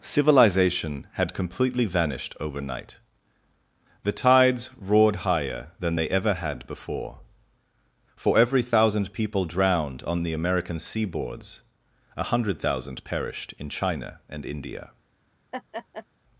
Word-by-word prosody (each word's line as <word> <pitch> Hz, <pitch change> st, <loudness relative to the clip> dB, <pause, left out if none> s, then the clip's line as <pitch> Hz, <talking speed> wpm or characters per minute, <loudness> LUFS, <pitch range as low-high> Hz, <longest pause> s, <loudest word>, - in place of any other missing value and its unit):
Civilization 95 Hz, -, +4 dB
had -, -, -2 dB
completely 125 Hz, +7 st, 0 dB
vanished 85 Hz, -, -1 dB
overnight. 70 Hz, -3 st, -7 dB, 1.1 s
The 100 Hz, -, +1 dB
tides 130 Hz, +1 st, +5 dB
roared 105 Hz, +1 st, +4 dB
higher 80 Hz, -3 st, -2 dB
than 85 Hz, -2 st, -1 dB
they 80 Hz, -1 st, 0 dB
ever 95 Hz, +1 st, +1 dB
had 75 Hz, -8 st, -5 dB
before; -, -, -8 dB, 1.0 s
for -, -, +1 dB
every 125 Hz, +3 st, +5 dB
thousand 110 Hz, -4 st, +2 dB
people 100 Hz, -3 st, -2 dB
drowned 85 Hz, -6 st, 0 dB
on 85 Hz, 0 st, -2 dB
the 85 Hz, -1 st, -2 dB
American 90 Hz, +1 st, -1 dB
seaboards, 105 Hz, +3 st, -4 dB, 0.5 s
a -, -, -3 dB
hundred 110 Hz, -8 st, -1 dB
thousand 65 Hz, -, -3 dB
perished -, -, -5 dB
in 75 Hz, -, -9 dB
China -, -, -4 dB
and 75 Hz, -2 st, -9 dB
India. 75 Hz, -1 st, -9 dB
95 Hz, 115 wpm, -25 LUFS, 80-110 Hz, 1.1 s, tides